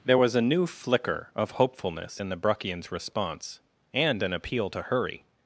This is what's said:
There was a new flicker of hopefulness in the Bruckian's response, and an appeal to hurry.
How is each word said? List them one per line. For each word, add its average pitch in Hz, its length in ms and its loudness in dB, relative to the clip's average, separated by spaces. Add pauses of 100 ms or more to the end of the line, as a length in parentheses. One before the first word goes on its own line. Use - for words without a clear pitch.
There 127 140 6
was 123 180 6
a 120 80 4
new 160 240 4
flicker - 680 -2
of 107 160 -2
hopefulness 87 680 0
in 101 100 -6
the 92 80 -4
Bruckian's 90 540 -2
response, 85 720 -6 (320)
and 135 280 0
an 92 120 0
appeal 98 360 -2
to 90 140 -6
hurry. 113 420 -2 (200)